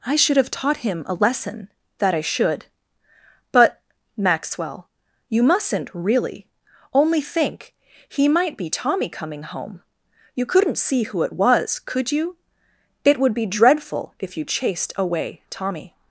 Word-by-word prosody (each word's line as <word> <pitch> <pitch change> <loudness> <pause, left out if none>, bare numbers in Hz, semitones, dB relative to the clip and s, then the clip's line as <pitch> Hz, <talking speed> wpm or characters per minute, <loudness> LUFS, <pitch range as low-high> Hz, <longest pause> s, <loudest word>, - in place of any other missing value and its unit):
"I 275 +4 0
should 290 -2 +5
have 265 -1 +4
taught 290 +2 -1
him 185 -9 -4
a 185 - -3
lesson, 210 +1 -1 0.3
that 195 -3 +2
I 160 - 0
should!" 155 - 0 0.9
"But, - - +6 0.4
Maxwell, - - -2 0.4
you 230 0 +2
mustn't, 350 +11 +2
really! 200 +8 -1 0.5
Only 310 +3 +4
think, 315 +3 -3 0.3
he 280 0 +2
might 335 +2 +2
be 175 -5 -6
Tommy 165 - -1
coming 155 -2 -9
home! 185 +4 -10 0.5
You 250 - -1
couldn't 375 +8 +3
see 260 -5 +1
who 220 - -2
it - - -4
was, - - +3
could 260 +1 -3
you? 325 +4 -2 0.7
It 285 -2 +5
would 265 -3 +3
be 230 0 -2
dreadful 245 +10 +3
if - - -8
you 310 - -4
chased 200 -12 -2
away 180 -3 -3
Tommy." 190 -2 -7
245 Hz, 150 wpm, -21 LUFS, 190-295 Hz, 0.9 s, But